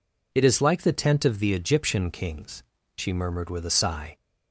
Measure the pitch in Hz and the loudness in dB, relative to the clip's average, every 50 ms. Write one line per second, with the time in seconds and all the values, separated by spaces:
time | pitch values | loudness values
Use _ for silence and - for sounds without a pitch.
0 | _ _ _ _ _ _ _ 135 131 131 113 - 139 147 180 - - 175 - - | _ _ _ _ _ _ _ 4 4 4 4 4 2 2 2 2 0 0 0 2
1 | - 147 147 147 - 135 110 101 107 101 98 90 85 - 143 151 - - - 104 | 2 2 2 4 4 2 2 2 0 0 0 0 2 0 0 2 2 0 0 0
2 | 90 85 - - 95 85 78 73 - - - - _ _ _ _ _ _ _ - | 0 -2 -4 -4 -6 -6 -6 -10 -14 -16 -16 -18 _ _ _ _ _ _ _ -8
3 | - 101 92 90 90 90 87 87 87 85 90 85 85 85 - - - 92 76 76 | -4 -4 -2 -2 -2 -2 -4 -6 -6 -6 -6 -6 -4 -2 -2 0 0 -2 -4 -6
4 | 76 76 - _ _ _ _ _ _ _ | -10 -14 -16 _ _ _ _ _ _ _